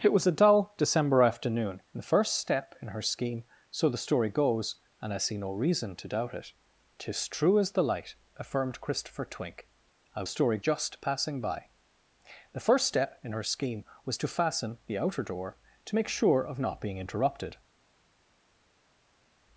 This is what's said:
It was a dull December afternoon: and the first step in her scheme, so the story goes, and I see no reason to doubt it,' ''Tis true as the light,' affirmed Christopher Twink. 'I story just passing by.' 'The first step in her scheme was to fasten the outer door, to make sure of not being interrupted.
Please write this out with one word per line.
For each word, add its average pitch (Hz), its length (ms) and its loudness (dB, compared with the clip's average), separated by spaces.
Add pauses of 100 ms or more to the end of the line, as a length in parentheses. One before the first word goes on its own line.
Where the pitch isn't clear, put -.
It - 100 6
was 202 120 4
a 180 60 6
dull 208 480 6
December 143 420 4
afternoon: 113 640 2
and - 200 -12
the - 40 -16
first 208 280 2
step - 460 -4
in 123 60 -8
her 107 160 -6
scheme, 120 400 -4 (260)
so - 180 0
the 120 100 2
story 117 340 2
goes, 117 460 0 (220)
and 107 140 -6
I 98 60 -4
see - 180 -2
no 98 140 -4
reason 110 460 -2
to - 100 -14
doubt 113 260 -2
it,' - 200 -12 (440)
''Tis - 300 -6
true 190 320 4
as 196 140 0
the 185 100 2
light,' 101 320 -2 (200)
affirmed 131 460 -4
Christopher - 440 -6
Twink. - 440 -12 (460)
'I 101 100 -4
story 113 340 2
just - 440 -4
passing 139 360 -2
by.' 92 300 -6 (840)
'The - 100 -8
first 254 220 4
step - 360 0
in 113 100 -6
her 110 100 -4
scheme 117 420 -4 (220)
was 135 100 -4
to - 200 -4
fasten 135 500 -2
the 104 100 -2
outer 135 260 -2
door, 92 360 -6 (260)
to - 100 -6
make 220 140 0
sure 147 340 4
of 139 160 -6
not 120 220 -4
being 95 160 -4
interrupted. 92 600 -4 (2000)